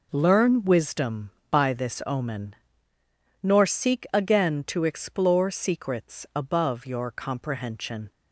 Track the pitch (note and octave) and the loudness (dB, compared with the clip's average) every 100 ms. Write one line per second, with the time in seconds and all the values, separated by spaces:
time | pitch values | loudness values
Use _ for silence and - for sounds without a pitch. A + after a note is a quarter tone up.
0 | _ C#3+ E3 G3+ B3 B3 F#3+ F3 D3+ - | _ 0 4 6 4 2 4 4 4 -4
1 | B2+ A2 G2+ _ _ D3 C#3 B2 B2 - | -4 -4 -10 _ _ 2 2 0 -6 -6
2 | - C#3 A#2+ G#2+ G2+ G2 _ _ _ _ | -6 -4 -4 -6 -10 -14 _ _ _ _
3 | _ _ _ _ F#3 G3+ G3 - B3+ B3+ | _ _ _ _ 2 4 4 2 0 -2
4 | - G#3+ F#3+ G#3 F3 D3 C#3 F3+ D#3+ - | 0 -2 2 2 4 0 -4 -2 -2 -4
5 | - - F#3 F3+ F#3+ - - E3+ - A#2+ | -10 0 2 4 0 -4 -4 -4 -4 -8
6 | _ - - D3 C#3 E3+ D#3 A#2+ C3 B2 | _ -20 -8 -8 -2 0 0 -4 -6 -6
7 | B2 - - B2+ - C3 A#2+ A2 - A2+ | -6 -6 -8 -6 -6 -6 -6 -10 -10 -10
8 | G#2+ _ _ | -10 _ _